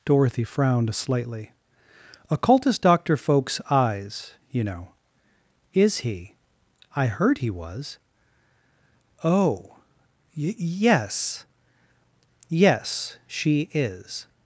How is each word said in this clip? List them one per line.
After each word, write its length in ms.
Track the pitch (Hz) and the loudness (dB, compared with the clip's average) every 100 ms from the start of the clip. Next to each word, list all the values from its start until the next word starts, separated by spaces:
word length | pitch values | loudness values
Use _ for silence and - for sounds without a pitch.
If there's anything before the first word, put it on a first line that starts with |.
Dorothy 380 | - 143 131 - | 4 4 4 0
frowned 500 | 117 - 135 123 113 | -4 0 0 2 0
slightly. 560 | - - 127 120 113 107 _ _ _ _ - - - _ | -4 -4 -4 -4 -12 -14 _ _ _ _ -20 -20 -20 _
"Occultist 520 | 156 - 262 269 214 | -2 4 4 4 2
doctor 360 | 180 175 - 151 | 4 4 2 -2
folks' 440 | - 143 135 - - | 2 2 2 -10 0
eyes, 640 | 139 120 101 98 - - _ _ | 2 2 -2 -8 -14 -18 _ _
you 120 | 127 | -4
know. 260 | 104 87 87 _ _ _ _ _ _ _ _ | -4 -6 -14 _ _ _ _ _ _ _ _
Is 260 | 190 208 - | 2 2 2
he? 360 | 120 95 90 _ _ _ _ _ _ | -6 -6 -12 _ _ _ _ _ _
I 120 | - 131 | -2 -2
heard 320 | 104 208 285 | 2 0 2
he 100 | 117 | -4
was." 480 | 90 82 101 147 - _ _ _ _ _ _ _ _ _ _ _ _ | -6 -10 -12 -14 -18 _ _ _ _ _ _ _ _ _ _ _ _
"Oh! 540 | 160 190 180 101 - - _ _ _ _ _ | 0 2 2 -2 -10 -20 _ _ _ _ _
Y 200 | 156 151 233 | -6 -6 -4
yes 880 | 165 180 226 170 101 - - - - _ _ _ _ _ _ _ _ _ _ | -6 0 2 2 0 -8 -8 -10 -18 _ _ _ _ _ _ _ _ _ _
yes, 680 | 160 190 117 - - - - _ | 4 4 4 -4 -10 -12 -16 _
she 420 | - 151 147 147 | -4 0 0 -2
is." 540 | 151 120 90 - - - _ | -4 -4 -6 -14 -16 -16 _